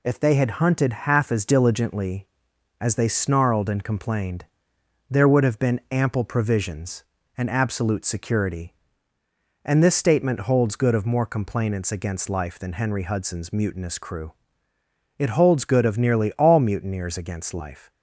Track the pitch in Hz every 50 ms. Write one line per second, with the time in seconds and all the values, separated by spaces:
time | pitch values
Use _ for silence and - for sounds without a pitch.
0 | _ 123 120 - - 151 147 139 139 117 - - 160 175 170 - 147 127 113 -
1 | - 143 147 147 143 - 123 110 101 - 143 135 127 120 110 113 117 - - 104
2 | 98 92 92 98 - _ _ _ _ _ _ _ _ _ _ _ - 120 110 -
3 | 117 110 - - - - 143 135 135 123 113 107 101 101 104 101 - - 107 98
4 | - 117 110 107 95 92 90 90 - _ _ _ _ _ _ _ _ _ _ _
5 | _ _ 131 139 143 143 139 143 135 131 110 - 131 123 123 - _ _ 131 131
6 | 135 131 - 135 117 - - 123 110 107 117 107 95 90 80 76 85 85 - -
7 | _ _ _ _ _ _ _ - 123 113 107 131 131 - - - 123 110 110 98
8 | - - - 101 - - 117 110 98 95 87 85 85 87 _ _ _ _ _ _
9 | _ _ _ _ _ _ _ _ _ _ _ _ _ - 147 151 165 180 170 -
10 | - 180 156 131 - 135 123 98 87 123 131 127 120 110 - _ 131 123 113 110
11 | 95 117 120 120 117 - - 110 98 - - 117 113 107 104 98 92 - 110 92
12 | - 104 95 92 - - 98 92 90 87 - - 92 92 85 85 117 107 104 98
13 | 90 82 104 98 92 - 90 85 85 - - 107 107 95 - 92 90 85 - -
14 | - - 92 82 80 80 - _ _ _ _ _ _ _ _ _ _ _ _ _
15 | _ _ _ - 147 123 104 143 175 180 175 139 - - 131 123 113 113 101 117
16 | 120 120 120 110 107 107 - - 147 160 170 156 131 107 101 87 - 98 95 92
17 | 87 87 85 92 85 92 87 82 - - - 85 76 73 69 - - _ _ _